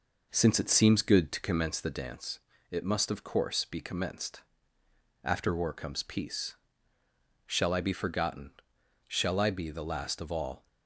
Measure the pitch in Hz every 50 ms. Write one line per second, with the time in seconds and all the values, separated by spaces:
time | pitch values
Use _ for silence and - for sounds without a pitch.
0 | _ _ _ _ _ _ - - - 113 - - - - - - 113 110 110 101
1 | - - 107 95 82 76 - - - - 90 82 80 80 - - - - 69 -
2 | 65 62 - - - - - - _ _ _ _ _ _ 90 87 - 92 107 104
3 | - - 107 - _ - - 107 - - - - - - - 82 - - - 87
4 | 90 - - - - - - - - _ _ _ _ _ _ _ _ _ _ _
5 | _ _ _ _ - 65 - - - 98 87 85 87 80 73 - - 73 69 -
6 | - - - 101 78 - - - - - - _ _ _ _ _ _ _ _ _
7 | _ _ _ _ _ _ _ _ _ - - - 98 87 90 90 87 98 92 -
8 | - 90 80 87 82 82 - - 71 71 _ - _ _ _ _ _ _ _ _
9 | _ _ - - - 92 90 95 104 107 92 92 85 78 73 80 78 80 80 71
10 | 69 - - - 87 76 82 80 73 65 65 - _ _ _ _ _